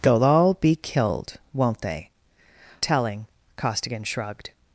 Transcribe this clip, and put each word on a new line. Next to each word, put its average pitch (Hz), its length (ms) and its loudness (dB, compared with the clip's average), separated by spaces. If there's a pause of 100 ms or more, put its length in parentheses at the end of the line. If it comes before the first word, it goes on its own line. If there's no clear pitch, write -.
"They'll 120 220 4
all 165 320 4
be 160 200 2
killed, - 600 -4 (180)
won't 123 280 -2
they?" 82 280 -8 (720)
"Telling," 110 440 -2 (300)
Costigan 110 480 -6
shrugged. 104 460 -10 (240)